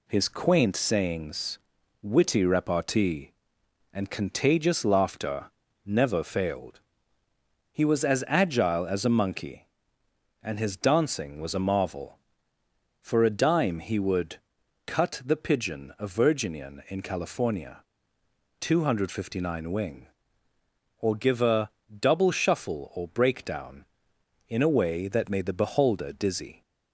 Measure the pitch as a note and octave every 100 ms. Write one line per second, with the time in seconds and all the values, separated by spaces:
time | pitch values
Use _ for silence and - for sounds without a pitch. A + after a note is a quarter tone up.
0 | _ G#2 - - - F3 A2+ - - G#2+
1 | F2+ E2 D2+ - - - _ _ _ _
2 | G#2 B2 E3+ A2+ F2+ F2+ - E2+ - A2+
3 | F#2+ D2+ C#2+ _ _ _ _ _ _ G2
4 | G2 - F#2+ - C3+ E3 D#3+ E3 G#2+ G2
5 | F#2 - D2 C#2 - _ _ _ G2+ G#2+
6 | C3 F2 D2+ G#2 F2+ C2 A#1+ - _ _
7 | _ _ _ _ _ _ _ - D3+ D3
8 | D3+ C3 C3 D3+ F#3+ A#2+ F2+ E2+ F2 G2
9 | A#2 A#2 G2 F2 D2 B1+ _ _ _ _
10 | _ _ _ _ G#2+ G#2+ G#2+ F#2 C3 D#3+
11 | D3+ - D2 C#2+ E2 F#2+ F#2+ G2+ F#2 C#2+
12 | C2+ _ _ _ _ _ _ _ _ _
13 | - A#2 A2+ G#2 C3+ E3+ A2+ E2 F2+ G#2+
14 | F#2+ F#2 E2 - _ _ _ _ - -
15 | F3+ - B2+ D#3 - C#3 F#2 D2 C#2 -
16 | G#2 F#2+ C3+ C#3+ G2+ D#2 C#2+ C#2 - F#2+
17 | - F#2 E2+ - A#2+ G2 C2+ - _ _
18 | _ _ _ _ _ _ - E3 D3+ A2+
19 | F#2+ - F#2 F#2 F2+ E2 D#2+ G2+ F#2 C2+
20 | B1 _ _ _ _ _ _ _ _ _
21 | A2+ G#2+ C3 A#2+ A#2+ A2 G#2+ _ _ G#2
22 | C3 E3 F#3+ - - E3+ - D2+ C2+ -
23 | F2 - B2+ B2 - D2+ C2 C2+ - _
24 | _ _ _ _ _ A2+ D3+ C#3 F2 E2+
25 | F#2+ A2+ G2+ G2 F#2 F2+ G#2 - C3+ G2
26 | C#2+ C#2+ G2+ F2 C#2+ - _ _ _